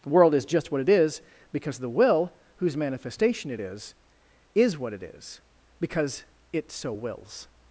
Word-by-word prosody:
The - - -10
world 165 0 +8
is 140 - +2
just 165 0 0
what 140 -2 0
it 130 - +1
is 160 -6 +5 0.3
because 145 -3 -5
the 125 -1 -6
will, 165 +8 +4 0.3
whose 175 -6 -1
manifestation 150 - -1
it 115 -3 -6
is, 100 +2 -10 0.6
is 220 -6 +4
what 125 -4 -6
it 100 -2 -11
is, - - -14 0.4
because 155 -6 -3 0.3
it - - -4
so - - -6
wills. - - -10
150 Hz, 170 wpm, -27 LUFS, 130-170 Hz, 0.6 s, world